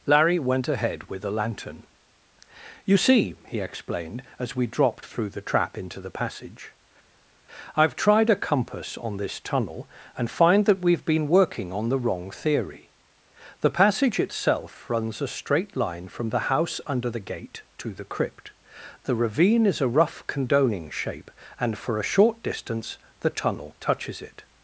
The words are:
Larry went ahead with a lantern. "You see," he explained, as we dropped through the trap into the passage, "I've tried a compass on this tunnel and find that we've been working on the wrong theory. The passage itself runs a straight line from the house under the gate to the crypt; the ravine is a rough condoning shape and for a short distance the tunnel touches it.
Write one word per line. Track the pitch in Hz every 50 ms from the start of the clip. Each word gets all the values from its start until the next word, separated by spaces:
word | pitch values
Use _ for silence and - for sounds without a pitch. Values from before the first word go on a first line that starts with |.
| _
Larry | - 143 147 156 170 180 170
went | 135 127 127 131 123
ahead | - 139 101 117 107 85 76 -
with | - 95 95 104
a | 101
lantern. | 104 110 107 117 117 - - - 78 87 - _ _ _ _ _ _ _ _ _ _ _ - _ - - - - - - _
"You | - 196
see," | 190 - - 262 240 131 90 78 - -
he | - - 107
explained, | 98 - - - - - 104 87 82 80 95 123 - - - -
as | 127 117 -
we | 127 123
dropped | 113 - - 143 123 - - -
through | - - - 110 101
the | - 101
trap | - - - 117 90 - -
into | 107 92 90 - 101
the | 90 92
passage, | - - 120 110 - - - 87 104 - - - _ _ _ _ _ _ _ _ _ _ _ _ _ _ _ _ - - - - -
"I've | 151 156 151 -
tried | - - 208 208 220 226 220
a | 202
compass | - - - 151 131 - - - 90 85 - - -
on | - 113 104
this | 98 101 95 - -
tunnel | _ - - 131 110 78 78 101 123 _ - - - - - -
and | 123 117
find | - - 170 170 190 208 202
that | 214 196 185
we've | 175 175 175 135 -
been | - 156 156 151 143
working | 165 190 185 - - - 98 90
on | 92 101 113 117
the | 131 135
wrong | 120 117 95 90 90 98
theory. | - - - 156 151 131 101 78 76 - - _ _ _ _ _ _ _ _ _ _ - - - - _
The | - 143
passage | - - 190 208 190 - 277 247 - -
itself | 147 - - - - 160 120 78 85 95 - - - -
runs | 120 117 113 113 110 -
a | 143 123
straight | - - - - 143 165 208 - -
line | 135 113 90 85 87 90 98
from | - - 117 113
the | 117 113 - -
house | 139 143 170 - - - -
under | - 139 127 117 120
the | 110 113
gate | 95 - 92 85 98 - - - - _ _ -
to | - 117 95
the | 92 98
crypt; | _ - - 113 - _ - _ - _ _ _ - - - - - - - _
the | - 123
ravine | 110 120 110 104 127 175 208 226 233 226
is | 208 156 -
a | 139 123 117
rough | 147 160 - - - -
condoning | - - 147 135 117 139 143 139 120 107 90 80 76
shape | - - - - 82 71 - - _ - - - - -
and | 127 117 107 -
for | - - 113 107
a | 101 -
short | - 190 208 240 226 -
distance | - 117 - - - - 113 113 110 - - _ _ _ _ _
the | - -
tunnel | - - - 120 101 76 73 78 - _
touches | - - 139 - - - 101 -
it. | 92 - _ - - _ _ _